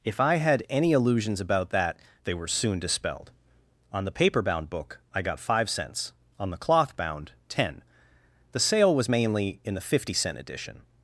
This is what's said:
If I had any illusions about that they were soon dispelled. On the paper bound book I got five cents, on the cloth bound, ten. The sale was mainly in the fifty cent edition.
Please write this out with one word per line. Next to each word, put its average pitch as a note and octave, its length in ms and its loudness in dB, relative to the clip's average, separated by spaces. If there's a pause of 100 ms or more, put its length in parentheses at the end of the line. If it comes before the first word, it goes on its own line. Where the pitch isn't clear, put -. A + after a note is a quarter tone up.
If G#2+ 160 -4
I D3+ 180 4
had D3+ 300 2
any D#3 260 2
illusions A#2 460 2
about F#2+ 300 0
that F2+ 300 0 (240)
they - 100 -4
were E2+ 140 -6
soon G2 320 0
dispelled. - 520 -4 (640)
On G2 120 -2
the F#2+ 60 -4
paper F3 300 2
bound E2 280 -2
book - 300 -10 (140)
I G2 80 -2
got F2 180 -4
five A2+ 300 0
cents, - 420 -6 (280)
on G2 100 -4
the E2+ 80 -6
cloth D#3+ 400 2
bound, D#2 360 -6 (160)
ten. - 340 -2 (680)
The B2+ 80 -2
sale G3+ 360 4
was B2 160 2
mainly G#2+ 560 2
in G#2 80 -4
the F#2 80 -4
fifty - 320 -2
cent E2+ 240 -2
edition. - 460 -12 (200)